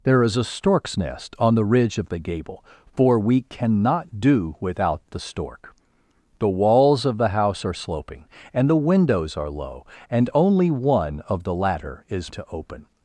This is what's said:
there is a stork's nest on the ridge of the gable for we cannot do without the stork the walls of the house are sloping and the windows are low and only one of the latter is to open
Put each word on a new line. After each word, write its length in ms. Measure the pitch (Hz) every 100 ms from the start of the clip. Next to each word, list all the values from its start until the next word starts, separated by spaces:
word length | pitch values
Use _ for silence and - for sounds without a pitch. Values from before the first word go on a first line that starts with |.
there 200 | - 131
is 120 | 117
a 80 | 110
stork's 540 | 117 - 196 185 - -
nest 380 | 76 62 - -
on 180 | 113
the 100 | 113
ridge 320 | 104 123 120 -
of 120 | 92
the 100 | 87
gable 440 | 80 85 78 - _ - _
for 260 | - 131 117
we 220 | 104 127
cannot 800 | - - 117 107 110 165 - 107
do 360 | 123 135 82 -
without 420 | 95 90 90 76 _
the 80 | 104
stork 560 | - - 69 - - _ _ _ _ _ _ _
the 100 | 107
walls 560 | 92 104 120 139 139
of 140 | 135 110
the 100 | 113
house 340 | 101 104 98
are 100 | 98
sloping 520 | 87 - 80 - 65 - - -
and 160 | 127 135
the 80 |
windows 600 | 160 147 190 180 95 78 -
are 120 | 73
low 360 | 73 67 64 - - -
and 200 | 120 123
only 380 | 147 190 190 175
one 500 | 139 135 123 76 73 -
of 140 | 95
the 100 | 95
latter 500 | 90 95 82 73 65 _
is 240 | 98 87
to 120 | - -
open 340 | 82 78 73 73 _